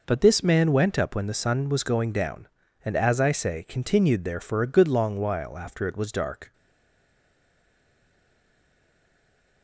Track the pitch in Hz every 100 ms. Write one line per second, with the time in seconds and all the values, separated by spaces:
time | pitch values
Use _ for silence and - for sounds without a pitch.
0 | - 120 208 226 180 160 160 135 190 -
1 | 87 107 101 107 117 127 139 139 - 117
2 | 117 104 82 52 - _ _ _ 110 82
3 | 113 123 135 147 101 82 - 131 127 208
4 | 180 110 87 85 - 110 123 190 170 123
5 | 110 101 104 90 64 73 85 - 95 87
6 | 107 98 71 67 - _ _ _ _ _
7 | _ _ _ _ _ _ _ _ _ _
8 | _ _ _ _ _ _ _ _ _ _
9 | _ _ _ _ _ _